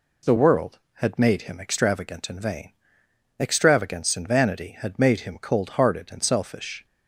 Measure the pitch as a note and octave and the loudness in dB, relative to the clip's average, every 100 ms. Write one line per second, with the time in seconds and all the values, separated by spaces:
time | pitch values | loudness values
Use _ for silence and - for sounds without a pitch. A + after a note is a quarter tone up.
0 | _ _ - A2+ D#3 G2+ E2 _ _ _ | _ _ 2 4 6 4 -2 _ _ _
1 | A2+ - A#2+ F#2+ - F2+ F#2 - A2 F#2+ | -4 2 2 2 -4 -14 -8 0 0 0
2 | F2+ E2+ - F#2 G#2+ D#2+ - _ _ _ | -6 -12 -12 -8 -8 -8 -14 _ _ _
3 | _ _ _ - C3 - E3 C#3 G2+ F2 | _ _ _ -8 -4 4 6 4 0 -6
4 | - G2 F2 B2+ A#2+ F2+ F2 - G#2+ F#2 | -6 -6 0 2 2 -2 -10 -8 -10 2
5 | C3 A2 - E2+ - A2+ F#2 - B2+ E2 | 2 2 -4 -12 -2 -2 -2 0 0 0
6 | E2+ - - A#2 F#2 - - - _ _ | -10 -6 -2 -2 -4 -12 -14 -14 _ _